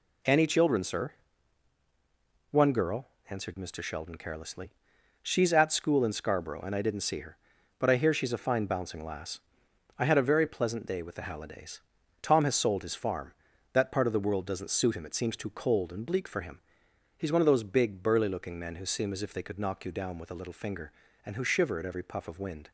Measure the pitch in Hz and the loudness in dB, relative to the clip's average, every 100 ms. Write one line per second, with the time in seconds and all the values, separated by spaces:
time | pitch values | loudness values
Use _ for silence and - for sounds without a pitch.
0 | _ _ - 143 160 156 165 107 92 87 | _ _ 2 4 4 4 4 4 0 -4
1 | 135 _ _ _ _ _ _ _ _ _ | -6 _ _ _ _ _ _ _ _ _
2 | _ _ _ _ _ 143 143 110 87 110 | _ _ _ _ _ 4 6 4 0 -2
3 | - _ - 98 - 92 90 - - 80 | -8 _ -10 -8 -8 -8 -10 -8 -8 -6
4 | 80 80 - 78 80 - 95 _ _ _ | -8 -10 -8 -8 -10 -12 -12 _ _ _
5 | _ _ - - 180 160 156 - - 143 | _ _ -2 2 6 6 6 2 2 4
6 | 117 104 - 95 78 76 90 101 104 101 | 4 0 0 0 0 -6 -2 0 0 0
7 | - 82 80 - _ _ _ _ 131 127 | -4 -6 -8 -18 _ _ _ _ 2 4
8 | 156 147 120 117 - 117 101 92 87 80 | 4 2 -2 -2 0 0 0 -2 -4 -8
9 | 80 76 - - _ _ _ _ _ - | -10 -10 -10 -14 _ _ _ _ _ -4
10 | 135 147 127 156 156 - 117 113 - 92 | 2 4 4 2 2 0 -2 -2 -4 -6
11 | 85 - - 78 80 - 80 - _ _ | -6 -10 -10 -8 -10 -14 -16 -18 _ _
12 | _ _ - 156 147 - 117 98 92 - | _ _ 4 4 6 2 2 0 -4 -6
13 | 117 82 67 _ _ _ _ 131 131 139 | -4 -4 -8 _ _ _ _ 0 2 2
14 | 120 107 101 98 92 92 101 - 123 92 | 2 2 2 0 -2 -6 -4 0 0 0
15 | 78 - 117 - 107 - 131 107 87 90 | -8 -4 -2 -2 -8 -4 0 2 0 -6
16 | 123 185 185 98 85 69 _ _ _ _ | -2 -4 -2 -8 -8 -14 _ _ _ _
17 | _ _ 151 165 156 131 104 127 117 95 | _ _ 0 4 6 4 4 2 2 0
18 | 101 113 107 90 - 87 85 85 95 - | 2 4 2 -2 -6 -8 -8 -8 -6 -2
19 | 104 95 101 - - 95 101 95 95 87 | -2 -2 -6 -6 -8 -4 -4 -4 -6 -4
20 | 92 87 85 87 90 - 107 92 78 _ | -6 -8 -10 -10 -10 -8 -6 -6 -8 _
21 | _ _ - 104 123 - 156 87 90 90 | _ _ -10 -6 -2 2 2 0 -4 -6
22 | - 101 - 87 98 78 76 | -6 -8 -8 -8 -8 -8 -12